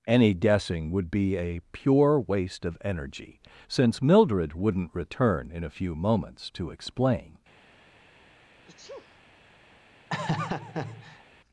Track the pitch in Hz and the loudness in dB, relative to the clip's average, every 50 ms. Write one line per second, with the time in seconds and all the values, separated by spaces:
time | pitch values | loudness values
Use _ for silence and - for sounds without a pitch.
0 | _ - 117 127 117 107 98 85 107 107 104 101 - - 90 82 78 78 87 98 | _ 4 4 6 6 6 4 4 4 4 4 2 2 -4 -6 -4 -4 -2 -2 -4
1 | 92 80 - 101 98 95 98 87 87 87 85 85 _ _ - - - 139 135 139 | -4 -2 -2 0 0 0 -2 -2 -4 -6 -6 -8 _ _ -20 -4 0 2 4 4
2 | 143 143 151 143 104 - 98 101 92 90 - - - 90 82 - - 101 95 82 | 4 4 2 0 0 -2 -2 -2 -2 -4 -6 -8 -8 -8 -8 -6 -6 -6 -6 -6
3 | 71 69 - - 110 - - _ _ - - - - _ - - 131 117 110 - | -8 -10 -12 -14 -18 -18 -20 _ _ -20 -20 -20 -16 _ 0 4 4 4 2 2
4 | 131 143 180 214 226 147 104 92 82 76 76 85 95 110 90 92 87 78 _ 90 | 4 6 8 8 6 6 2 0 0 -2 -4 -2 0 0 0 0 -4 -4 _ -8
5 | 78 - - - 135 113 87 73 69 69 78 85 82 73 - - 95 90 82 73 | -8 -8 -2 0 2 2 2 0 -4 -8 -10 -8 -10 -10 -6 -6 -6 -6 -4 -2
6 | 87 104 117 101 - 67 65 - - - _ - 90 69 - - - - _ - | 0 2 2 0 0 -6 -12 -18 -18 -16 _ -10 -10 -10 -10 -14 -18 -14 _ -2
7 | 127 131 120 82 76 - - _ _ _ _ _ _ _ _ _ _ _ _ _ | 0 0 0 -2 -4 -14 -20 _ _ _ _ _ _ _ _ _ _ _ _ _
8 | _ _ _ _ _ _ _ _ _ _ _ _ _ - - - - - 554 480 | _ _ _ _ _ _ _ _ _ _ _ _ _ -20 -20 -20 -20 -20 -20 -20
9 | - _ _ _ _ _ _ _ _ _ _ _ _ _ - _ _ _ _ _ | -20 _ _ _ _ _ _ _ _ _ _ _ _ _ -20 _ _ _ _ _
10 | _ _ - - - - 160 - 1077 - 175 - - - - 165 143 - - - | _ _ -6 -6 -2 -4 -2 -4 -4 -6 -6 -8 -8 -10 -8 -8 -8 -8 -12 -16
11 | - - - - - _ _ _ _ _ | -20 -20 -20 -20 -20 _ _ _ _ _